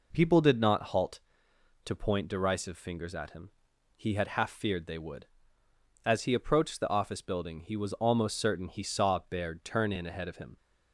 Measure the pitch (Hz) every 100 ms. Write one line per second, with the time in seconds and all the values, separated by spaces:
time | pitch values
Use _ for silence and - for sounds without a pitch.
0 | _ - 170 170 151 117 110 104 - 95
1 | 90 - _ _ _ _ _ _ - 101
2 | - 101 87 98 95 95 - 85 - 85
3 | 85 85 76 78 92 _ _ _ _ _
4 | 117 101 101 - 113 - 110 90 82 82
5 | 80 71 - _ _ _ _ _ _ _
6 | 117 113 - 123 - 151 160 - - 104
7 | 98 98 - 90 85 80 82 107 101 92
8 | 113 120 107 - 113 90 90 - 98 -
9 | 98 87 - 90 85 82 - 113 110 95
10 | 85 85 87 - 58 - _ _ _